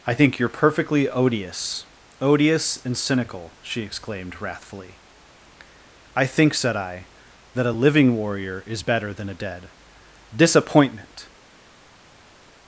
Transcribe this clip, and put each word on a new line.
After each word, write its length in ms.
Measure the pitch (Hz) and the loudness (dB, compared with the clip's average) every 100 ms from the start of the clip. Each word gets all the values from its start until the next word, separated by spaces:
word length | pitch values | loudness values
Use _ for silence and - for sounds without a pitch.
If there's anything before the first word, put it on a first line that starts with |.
"I 100 | - | -4
think 240 | 120 143 - | 2 2 2
you're 100 | 120 | -4
perfectly 600 | - 151 147 - 147 135 | 2 2 2 0 0 0
odious. 760 | 123 127 113 90 - - - - - - - | 2 2 0 -6 -8 -8 -8 -12 -20 -20 -4
Odious 600 | 135 147 151 160 - - | 2 4 4 2 0 -4
and 140 | 127 123 | -6 -6
cynical," 600 | - 131 113 92 82 - | 0 -2 -2 -10 -16 -18
she 220 | - 120 | -10 -8
exclaimed 580 | 104 - - 101 90 - | -8 -10 -10 -10 -10 -10
wrathfully. 580 | 98 85 - 101 92 95 - - - - - - - - - - - | -10 -10 -14 -16 -16 -20 -20 -20 -20 -20 -20 -20 -20 -20 -20 -20 -8
"I 100 | 123 | -2
think," 300 | 131 - 151 | -2 4 2
said 200 | - 123 | 2 -2
I, 320 | 107 92 90 92 - - - - | -2 -6 -10 -16 -20 -20 -20 -10
"that 140 | 123 123 | -4 -2
a 40 | |
living 440 | 113 139 151 131 | 2 4 6 4
warrior 500 | 113 107 98 95 95 98 | 4 -4 -6 -8 -10 -8
is 160 | 110 | -8
better 320 | - 113 104 | -2 -2 -2
than 160 | 98 101 | -8 -10
a 100 | 92 | -8
dead 300 | 101 87 95 - - - - - - | -10 -10 -16 -20 -20 -20 -20 -20 -14
Disappointment." 960 | 110 160 156 - 151 135 113 - - - - - - - - - - - - - - - - | 4 6 6 6 4 4 0 -18 -20 -20 -20 -20 -20 -20 -20 -20 -20 -20 -20 -20 -20 -20 -20